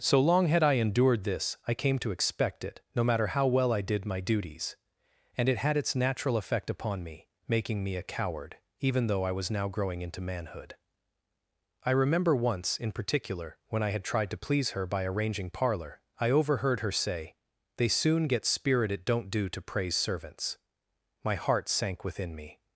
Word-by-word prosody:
So 135 - +6
long 175 +6 +5
had 165 +1 +4
I 140 -5 +5
endured 115 0 +4
this, - - -1
I 120 - +1
came 135 +1 +1
to 120 - -3
expect 95 - 0
it, - - -8
no 120 - +3
matter 115 -2 +3
how 140 +3 +1
well 130 -1 +4
I 110 -3 +1
did 105 0 -2
my 95 -3 -3
duties; 90 -5 -2 0.6
and 120 - +2
it 130 -2 +3
had 150 +1 +2
its 145 - 0
natural 130 -1 +1
effect 105 - -2
upon 100 -4 -4
me, 80 -1 -13 0.2
making 110 -3 0
me 95 -1 -3
a 90 - -5
coward, - - -5 0.2
even 130 -2 +2
though 100 -4 +1
I 95 0 0
was 95 +1 -3
now 100 -2 -1
growing 95 -3 -3
into 90 +1 -7
manhood. 90 -4 -8 1.1
I 125 - +1
remember 150 +5 +4
once, 120 -7 0
in 115 -2 -3
particular, 95 - -4
when 110 0 -1
I 105 - 0
had 105 -1 -3
tried 105 -1 -1
to - - -7
please 145 -3 +1
her 95 -1 -3
by 95 +1 -1
arranging 100 -1 -2
parlor, 100 - -2 0.2
I 120 0 +2
overheard 140 -4 +3
her 105 -2 -2
say: 80 -4 -2 0.4
"They 120 - +3
soon 160 +7 +4
get 125 -6 +1
spirit 125 -7 +3
it 100 -3 -5
don't 120 -4 0
do 100 -1 -1
to - - -7
praise 90 -4 -2
servants." - - -2 0.7
My - - +1
heart - - 0
sank 95 - 0
within 95 -3 -6
me. 75 0 -14
110 Hz, 195 wpm, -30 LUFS, 95-130 Hz, 1.1 s, So